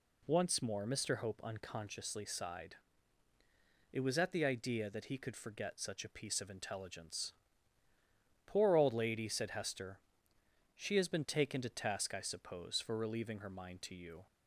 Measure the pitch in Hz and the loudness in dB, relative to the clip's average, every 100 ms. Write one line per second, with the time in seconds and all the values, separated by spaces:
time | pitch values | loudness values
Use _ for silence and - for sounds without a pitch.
0 | _ _ - 165 180 - 120 101 104 135 | _ _ 2 4 4 2 0 0 0 0
1 | - 131 113 - 117 110 - 113 101 - | 0 0 0 -2 -6 -8 -6 -6 -6 -6
2 | - 107 104 - 90 87 85 - _ _ | -6 -6 -4 -4 -4 -6 -10 -14 _ _
3 | _ _ _ _ _ _ _ _ _ 135 | _ _ _ _ _ _ _ _ _ 0
4 | 131 131 185 180 143 127 127 117 107 107 | 2 2 2 4 2 2 0 0 0 -6
5 | - 135 - - 117 107 104 - - 98 | -6 -6 -6 -8 -10 -6 -6 -4 -8 -6
6 | - - 107 - 98 95 - 98 92 85 | -10 -10 -4 -2 -4 -10 -8 -8 -8 -12
7 | 80 - - _ _ _ _ _ _ _ | -10 -6 -8 _ _ _ _ _ _ _
8 | _ _ _ _ - 196 208 165 139 113 | _ _ _ _ -2 4 8 10 8 6
9 | 113 113 110 - 107 107 - - 95 98 | 2 2 -2 0 0 -2 -4 -4 -8 -10
10 | _ _ _ _ _ _ _ - - 202 | _ _ _ _ _ _ _ -10 2 4
11 | 175 170 139 151 143 139 123 - 110 98 | 4 2 2 4 4 2 -2 0 0 2
12 | - 98 - 101 - 90 85 - - 110 | 0 -2 -4 -8 -8 -8 -2 -2 0 0
13 | 110 113 110 107 104 92 90 90 - 90 | 0 0 -2 -4 -6 -8 -8 -8 -10 -10
14 | 87 82 - _ | -10 -12 -16 _